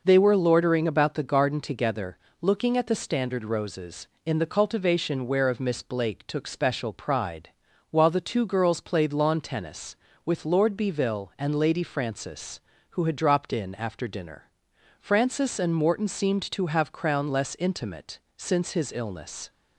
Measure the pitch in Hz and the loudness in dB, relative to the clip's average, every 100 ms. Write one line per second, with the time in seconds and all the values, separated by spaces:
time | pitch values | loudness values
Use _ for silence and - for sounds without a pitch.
0 | 180 185 202 202 170 165 170 165 165 147 | 8 8 8 6 6 6 6 2 2 2
1 | 147 - 135 139 143 147 - 123 117 107 | 2 0 0 2 2 0 -6 -2 -2 -2
2 | 92 - _ _ 175 202 240 247 240 226 | -8 -10 _ _ 0 2 0 0 0 -4
3 | - 143 127 127 107 110 104 - 87 - | 0 -2 -2 -4 -2 -2 -2 -8 -12 -14
4 | - _ - 156 160 202 208 220 180 170 | -20 _ -2 0 2 2 2 2 2 0
5 | - 135 123 135 131 120 127 120 - 123 | 0 -4 0 2 2 0 -2 -4 -6 -2
6 | 117 98 - 147 - - 135 - 117 - | -2 -4 -8 -8 -8 -2 -2 0 -8 -8
7 | - 135 95 80 - _ _ _ _ 160 | -2 -2 -2 -8 -16 _ _ _ _ 4
8 | 160 180 - 240 220 190 180 170 - 165 | 4 2 -2 -2 0 2 2 0 -2 0
9 | 151 147 151 160 - 120 80 - - - | 0 2 0 0 -4 -8 -8 -12 -16 -18
10 | _ _ - 170 156 180 214 196 208 151 | _ _ -4 -4 0 2 2 0 -2 0
11 | 123 107 98 - 143 147 156 165 175 - | -2 -2 -8 -6 -2 2 2 0 -2 -4
12 | 117 104 - 76 - - _ _ _ - | -4 -6 -12 -12 -14 -16 _ _ _ -2
13 | 160 147 156 143 - 120 95 95 113 - | -2 2 2 2 0 -4 -4 -6 -8 -6
14 | 120 98 85 76 _ _ _ _ _ _ | -6 -6 -10 -14 _ _ _ _ _ _
15 | - 202 254 - 269 - 175 165 156 170 | 0 0 2 0 -4 0 0 2 2 0
16 | 208 - 196 196 - - 175 160 151 - | -4 -2 0 0 -4 -4 0 0 -2 -2
17 | 160 143 147 135 139 - 180 185 107 80 | -2 0 0 -2 -2 -4 -4 -4 -8 -10
18 | - - _ _ - 180 175 180 139 120 | -14 -20 _ _ -2 -2 0 -4 -4 -4
19 | 113 87 78 - - _ _ | -6 -8 -12 -14 -16 _ _